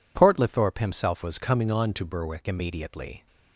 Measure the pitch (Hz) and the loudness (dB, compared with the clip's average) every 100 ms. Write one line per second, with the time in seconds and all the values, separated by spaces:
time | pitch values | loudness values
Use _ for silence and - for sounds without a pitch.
0 | _ - 190 180 120 - 104 - 107 87 | _ 6 6 6 0 2 0 0 -4 -2
1 | 92 85 87 - - 123 110 110 113 98 | -2 -4 -6 -8 -2 0 2 0 -2 -4
2 | 85 87 80 80 - 92 87 85 76 - | -6 -6 -6 -6 -6 -4 -6 -6 -10 -12
3 | - - _ _ _ | -14 -14 _ _ _